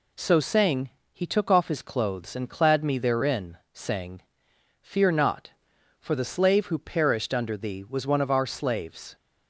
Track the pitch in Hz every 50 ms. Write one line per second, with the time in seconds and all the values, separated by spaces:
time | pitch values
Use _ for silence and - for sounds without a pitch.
0 | _ _ _ - - - 180 160 139 - - 214 208 180 139 131 135 131 _ _
1 | _ _ _ - 180 - - 214 202 - 196 180 175 - 156 - - - - 131
2 | 110 101 95 92 90 - - 127 127 117 - - 160 156 156 151 151 147 135 127
3 | 117 123 120 117 127 147 135 107 92 85 85 _ _ _ _ - - - 110 95
4 | 90 90 92 98 _ _ _ _ _ _ _ _ _ _ _ _ _ - - 196
5 | 196 185 165 156 147 117 - - _ - _ _ _ _ _ _ _ _ _ _
6 | _ - 156 127 123 - - - 185 185 196 208 196 - 170 143 _ - - 170
7 | 156 143 120 110 - - 131 123 120 107 107 98 107 107 95 95 98 101 131 135
8 | 127 139 143 143 143 131 139 135 131 127 - - 151 131 117 101 82 80 - -
9 | - - - _ _ _ _ _ _